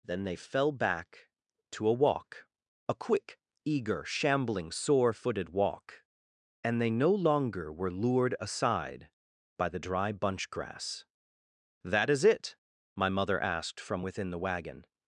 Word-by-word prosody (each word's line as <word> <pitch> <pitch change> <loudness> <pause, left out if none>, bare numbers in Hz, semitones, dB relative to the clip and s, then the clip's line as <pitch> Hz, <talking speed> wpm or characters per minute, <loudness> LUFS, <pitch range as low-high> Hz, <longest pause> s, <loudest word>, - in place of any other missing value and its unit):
Then 90 +3 -5
they 90 -3 -4
fell 135 - +1
back 135 - -2 0.4
to 110 - -2
a 110 - +6
walk, 140 +5 +1 0.4
a - - +1
quick, 420 +4 -1 0.3
eager, 140 -8 -1
shambling, 120 - +1
sore 125 - +4
footed 105 -5 -3
walk; 100 +3 -2 0.6
and 115 +1 +1
they 115 - +3
no 135 - +4
longer 140 - +1
were 90 +4 -4
lured 125 +7 +2
aside - - -2 0.5
by 90 -1 +1
the 90 +2 -6
dry 95 +3 -1
bunch 95 -2 -3
grass. - - -7 0.8
"That - - +3
is - - +3
it?" 450 +2 +5 0.4
my 95 -1 +2
mother 95 0 +1
asked - - -2
from 90 - -4
within 95 0 -5
the 85 - -6
wagon. 90 -2 -5
105 Hz, 145 wpm, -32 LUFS, 95-130 Hz, 0.8 s, a